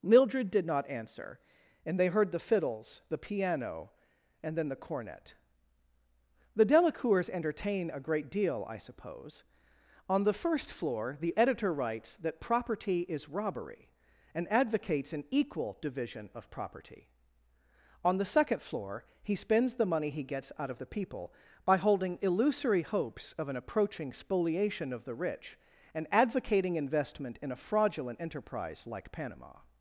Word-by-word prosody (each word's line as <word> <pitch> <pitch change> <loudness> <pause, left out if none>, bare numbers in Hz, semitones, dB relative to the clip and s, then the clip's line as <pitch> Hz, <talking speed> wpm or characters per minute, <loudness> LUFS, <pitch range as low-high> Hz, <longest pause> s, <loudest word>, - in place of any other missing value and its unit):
Mildred 245 +2 +7
did 195 -2 +3
not 140 -4 0
answer, 110 -2 -9 0.5
and 175 +4 -2
they 180 - +6
heard 205 +1 +3
the 170 - -2
fiddles, 140 - 0
the 155 - -3
piano, 195 -4 -3 0.5
and 155 +1 -5
then 160 -3 0
the 135 - -4
cornet. - - -9 1.2
'The 220 0 +7
Delacours 255 - +5
entertain 175 +2 -2
a 140 - -7
great 150 0 -2
deal, 200 +1 0
I - - -8
suppose: - - -13 0.7
on 195 +1 +4
the 210 +1 +5
first 315 - -1
floor 135 -4 -3
the 170 +3 -2
editor 230 -4 +4
writes 115 -7 -4
that 160 0 -5
property 225 -6 0
is 155 -4 -5
robbery, 200 +5 -6 0.4
and 170 +4 -4
advocates 215 - +2
an 150 -2 -4
equal 285 +1 0
division 120 - -6
of - - -13
property; - - -11 0.9
on 180 +1 +4
the 200 - +1
second 300 +9 +3
floor - - -7 0.2
he 205 - -1
spends 230 +5 +3
the 235 -3 +3
money 160 -5 0
he 150 0 -5
gets 135 0 -6
out 140 -3 -4
of 125 - -10
the 130 - -9
people 195 +7 -7 0.3
by 190 - +8
holding 190 -2 +3
illusory 220 - +3
hopes 210 - -3
of 155 -3 -5
an 130 - -3
approaching 160 - -1
spoliation 180 -5 0
of 120 - -8
the 120 -3 -7
rich, - - -5 0.4
and 160 0 -4
advocating 210 -6 +4
investment 140 -3 -2
in 140 -3 -5
a 125 - -8
fraudulent 210 - +1
enterprise 165 -4 -7
like - - -10
Panama... - - -10
180 Hz, 150 wpm, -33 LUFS, 150-210 Hz, 1.2 s, by